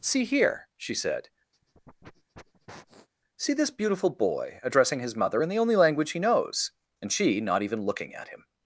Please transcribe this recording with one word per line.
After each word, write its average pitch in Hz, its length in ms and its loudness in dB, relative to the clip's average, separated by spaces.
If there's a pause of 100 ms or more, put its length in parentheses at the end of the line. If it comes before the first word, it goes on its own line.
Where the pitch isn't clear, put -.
"See 262 220 0
here," 254 420 0 (100)
she - 180 -8
said, - 340 -4 (2000)
"see - 160 -2
this 285 160 0
beautiful 208 400 0
boy 69 520 -2
addressing 131 380 4
his 120 160 -6
mother 110 260 0
in 160 80 0
the 208 120 -2
only 233 160 2
language 156 380 4
he 170 60 -4
knows, 196 520 0 (320)
and 101 100 -6
she 123 260 2
not 98 220 0
even 104 220 -4
looking 87 320 -4
at - 140 -14
him. - 180 -20 (180)